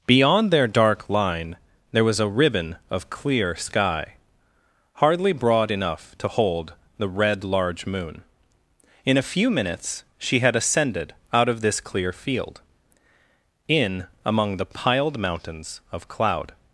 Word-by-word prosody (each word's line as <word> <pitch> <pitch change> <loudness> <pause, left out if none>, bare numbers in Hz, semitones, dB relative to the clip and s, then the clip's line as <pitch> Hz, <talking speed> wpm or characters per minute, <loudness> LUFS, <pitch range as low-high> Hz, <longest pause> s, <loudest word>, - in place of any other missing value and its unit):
Beyond 140 - +6
their 145 -6 +5
dark 110 -1 +3
line 85 -5 -1 0.3
there 110 -1 +4
was 110 -1 +2
a 110 - +2
ribbon 100 - +1
of - - -6
clear 115 -12 -1
sky, - - -2 0.8
hardly 175 +6 +3
broad 115 -5 +2
enough 95 -6 -4
to - - -2
hold 85 0 -1 0.2
the 100 - -2
red 105 +1 0
large 95 -3 -2
moon. 95 -5 -7 0.8
In 135 0 +5
a - - +4
few 205 - 0
minutes 90 - -3
she 130 - +1
had 125 -1 +4
ascended 115 - +1 0.2
out 120 +1 +4
of 115 -2 -1
this 105 -2 +1
clear 90 -2 -4
field, 125 +7 -6 1.1
in 95 -13 +1 0.2
among 105 -3 0
the 95 - -3
piled 135 +3 0
mountains 85 -4 -7
of - - -10
cloud. - - -2
105 Hz, 140 wpm, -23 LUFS, 90-130 Hz, 1.1 s, Beyond